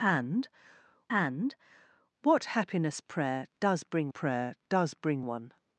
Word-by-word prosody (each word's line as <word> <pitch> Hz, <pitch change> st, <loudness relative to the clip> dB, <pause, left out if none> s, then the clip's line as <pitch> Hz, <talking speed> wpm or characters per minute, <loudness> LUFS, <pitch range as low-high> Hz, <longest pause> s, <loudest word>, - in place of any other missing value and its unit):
And 190 Hz, -, +3 dB, 0.6 s
and, 200 Hz, -, +1 dB, 0.7 s
what 305 Hz, -2 st, +6 dB
happiness 185 Hz, -9 st, 0 dB
prayer 130 Hz, -4 st, -2 dB
does 190 Hz, -7 st, +3 dB
bring 155 Hz, -5 st, -1 dB
prayer 125 Hz, -3 st, -2 dB
does 180 Hz, -7 st, +3 dB
bring 140 Hz, -5 st, -1 dB
one!" 120 Hz, 0 st, -6 dB
155 Hz, 115 wpm, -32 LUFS, 130-195 Hz, 0.7 s, what